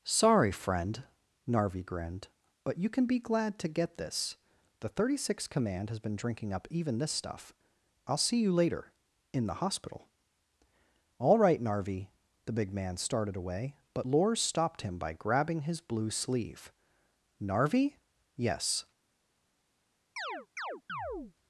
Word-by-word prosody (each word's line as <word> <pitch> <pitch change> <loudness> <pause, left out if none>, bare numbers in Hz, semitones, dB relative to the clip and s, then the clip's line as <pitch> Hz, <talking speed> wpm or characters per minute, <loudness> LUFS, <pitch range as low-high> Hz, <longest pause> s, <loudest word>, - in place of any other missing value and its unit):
"Sorry, 220 - +7
friend," 95 +5 -2 0.4
Narvi 100 -6 +1
grinned, 90 0 -8 0.4
"but - - -3
you 215 +5 +1
can 250 +3 +3
be 250 0 +2
glad 225 -3 0
to 175 - -1
get 170 +1 -2
this. - - -2 0.4
The - - -6
Thirty 260 +8 +1
sixth 210 -7 -1
Command 105 - -2
has 115 -1 -6
been 110 -1 -4
drinking 110 -1 -4
up 95 -1 -6
even 165 -8 -1
this 155 +6 0
stuff. - - -4 0.5
I'll - - +1
see 240 -1 +4
you 200 -4 +4
later, 175 -2 +2 0.4
in - - 0
the - - -5
hospital." - - -3 1.1
"All 170 - +8
right, 190 - +7
Narvi." 100 -3 -3 0.3
The 120 - -5
big 110 -4 -1
man 95 -2 -4
started 100 +2 -1
away, 95 +9 -5 0.2
but - - -3
Lors 180 - +4
stopped 165 -5 +2
him 90 -4 -6
by 80 - -4
grabbing 140 - +1
his 165 +1 -3
blue 110 -8 -3
sleeve. 120 0 -2 0.7
"Narvi?" 145 - +3 0.4
"Yes." - - +1
125 Hz, 135 wpm, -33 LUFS, -, 1.1 s, All